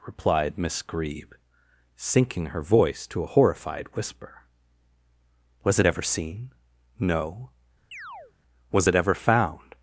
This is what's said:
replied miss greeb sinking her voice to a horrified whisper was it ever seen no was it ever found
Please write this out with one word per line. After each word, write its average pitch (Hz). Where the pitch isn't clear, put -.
replied 78
miss 85
greeb 78
sinking 123
her 80
voice 85
to 87
a 80
horrified 78
whisper -
was 101
it 92
ever 85
seen 98
no 90
was 95
it 90
ever 90
found 104